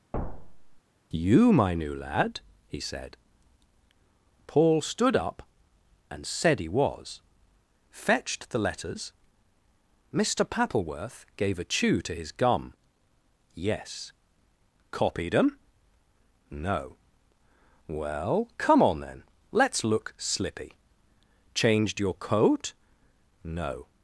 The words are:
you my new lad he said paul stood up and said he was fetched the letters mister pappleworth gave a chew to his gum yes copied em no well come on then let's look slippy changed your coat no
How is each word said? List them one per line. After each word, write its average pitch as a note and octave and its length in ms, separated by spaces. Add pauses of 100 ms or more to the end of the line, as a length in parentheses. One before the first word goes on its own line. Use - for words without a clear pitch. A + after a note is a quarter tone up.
(1120)
you A#2 380
my G2+ 220
new D2+ 200
lad D2+ 460 (260)
he - 140
said C2 380 (1300)
paul D#3+ 340
stood A#3 340
up - 280 (680)
and D2 160
said D3+ 320
he E2 120
was F#2+ 500 (720)
fetched - 600
the B2 80
letters - 540 (1000)
mister - 320
pappleworth F#2+ 840 (100)
gave G2 220
a E2+ 60
chew C#3+ 400
to E2+ 100
his E2 180
gum F2 440 (800)
yes - 560 (800)
copied E2+ 420
em A3+ 240 (960)
no D2+ 460 (880)
well D#2 600 (100)
come C#4+ 260
on E2 160
then C2+ 240 (260)
let's - 340
look A2 320
slippy - 600 (800)
changed G#2+ 440
your F#2+ 140
coat D#3 600 (680)
no D#2+ 440 (160)